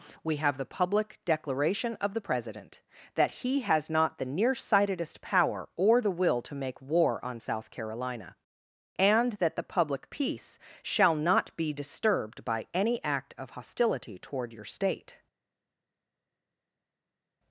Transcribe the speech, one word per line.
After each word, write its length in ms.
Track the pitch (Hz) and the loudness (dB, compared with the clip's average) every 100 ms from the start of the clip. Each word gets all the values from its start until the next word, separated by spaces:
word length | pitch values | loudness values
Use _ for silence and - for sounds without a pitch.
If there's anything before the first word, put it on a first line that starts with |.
| - - | -20 -8
We 140 | 160 147 | -4 0
have 200 | 151 135 | 0 0
the 80 | |
public 540 | 135 - 180 208 214 - | -8 -2 2 2 0 -6
declaration 680 | - 156 - 131 151 202 233 | 0 0 0 0 2 2 -4
of 180 | 233 202 | -2 -4
the 80 | 208 | -4
President 600 | - 127 113 104 87 - _ - - | -2 -2 -2 -10 -14 -20 _ -20 -8
that 160 | - 143 | 0 0
he 300 | - 247 269 | 0 -2 -2
has 280 | 208 160 147 | 2 2 2
not 280 | 160 160 - | 0 0 0
the 80 | |
nearsightedest 960 | 127 151 233 254 - 202 202 180 160 - | -4 0 0 0 2 2 2 -2 -4 -8
power 480 | - 190 147 101 78 | 0 2 2 0 -6
or 260 | - 196 240 | 0 4 4
the 100 | 208 | 2
will 300 | 170 180 123 | 2 2 2
to 120 | - | -2
make 260 | 143 135 - | -6 -6 -6
war 420 | 135 165 151 113 | 0 4 4 2
on 160 | 127 117 | -4 -6
South 340 | - 113 - | -4 -4 -6
Carolina, 640 | - 110 110 127 120 85 - _ _ _ _ _ - | -8 -6 -4 -6 -6 -10 -18 _ _ _ _ _ 2
and 360 | 196 220 247 | 4 4 2
that 220 | 208 165 | 0 0
the 80 | - | 0
public 460 | - - 151 139 - | -2 0 2 0 -6
peace 500 | - 269 117 - - - - | -4 -4 -4 -8 -12 -16 -12
shall 320 | - - 185 | -4 4 4
not 400 | 156 160 208 - - | 4 2 2 0 -6
be 160 | 160 | -4
disturbed 720 | 143 143 - 220 160 110 - | -4 -6 -2 0 0 -2 -8
by 220 | 117 113 - | -4 -4 -2
any 300 | 180 220 240 | -2 0 0
act 320 | 147 143 - - | -2 -2 -4 -14
of 140 | 131 | -12
hostility 680 | - - - 240 135 - 92 | -10 -10 0 0 0 -6 -12
toward 340 | - 135 120 | -8 -6 -6
your 120 | 110 | -8
State. 560 | 104 - 196 - - - _ _ _ _ _ _ _ _ _ _ _ _ _ _ _ _ _ _ _ _ _ _ _ | -8 -2 -2 -2 -8 -18 _ _ _ _ _ _ _ _ _ _ _ _ _ _ _ _ _ _ _ _ _ _ _